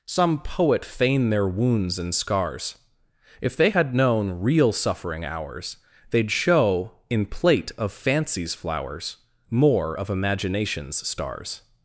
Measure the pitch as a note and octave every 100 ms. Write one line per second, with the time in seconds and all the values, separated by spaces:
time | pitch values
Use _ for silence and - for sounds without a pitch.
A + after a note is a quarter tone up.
0 | - - F3 D3+ - - E3 A#2 - -
1 | B2+ C3+ A#2 G#2+ G2 F#2 B2 A2+ F#2 F2
2 | F2 - - G2 E2+ B1 - - _ _
3 | _ _ _ - A#2+ - F#3 G3 C#3+ B2
4 | C3 A2+ G2 F2 G#2 D#3+ B2+ G2+ A2 F2
5 | F2+ D#2+ D#2 D#2+ D2 B1+ - - _ _
6 | - A#2 A2 - - E3+ G#2+ F#2 F2+ _
7 | _ A2+ G2+ - F3 C3 - - G#2 -
8 | C3 C#3+ D3+ G2 E2 - E2 D#2 C2+ D2+
9 | - - _ _ _ A#2 D3 A2 D#2+ D2+
10 | G2 F#2+ G2 G2 F#2+ G2 G#2 - C#2 D2
11 | - - C#2 G1+ - - _ _